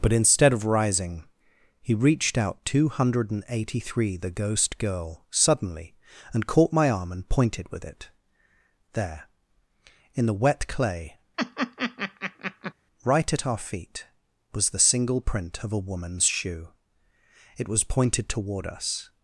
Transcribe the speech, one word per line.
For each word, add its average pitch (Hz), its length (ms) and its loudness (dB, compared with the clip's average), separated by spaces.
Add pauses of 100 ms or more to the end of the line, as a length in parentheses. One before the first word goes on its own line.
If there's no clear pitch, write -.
But 107 100 4
instead 117 400 6
of 107 140 -2
rising, 95 600 0 (540)
he - 140 0
reached 135 440 2
out 104 280 -2
two 147 240 2
hundred 120 420 0 (160)
eighty 117 380 -4
three 104 320 -2
THE 92 140 -6
GHOST 104 480 0
GIRL 87 500 -6
suddenly 90 680 0 (380)
and 113 140 -2
caught - 260 6
my 156 160 4
arm 92 220 -2
and 92 180 -8
pointed - 420 2
with 90 140 -8
it. - 240 -16 (840)
There, 82 360 -6 (840)
in 120 120 2
the 110 80 2
wet 120 340 0
clay, 87 520 -4 (1900)
right 147 260 2
at 147 160 -2
our 117 120 -2
feet, - 480 -12 (460)
was 104 180 0
the 95 80 -6
single 123 420 2
print - 420 -2
of 107 80 -6
a 107 80 -2
woman's 90 460 -4
shoe. 82 460 -4 (880)
It 117 100 -4
was 107 160 0
pointed 123 460 0
toward 98 360 -4
us. - 440 -8 (140)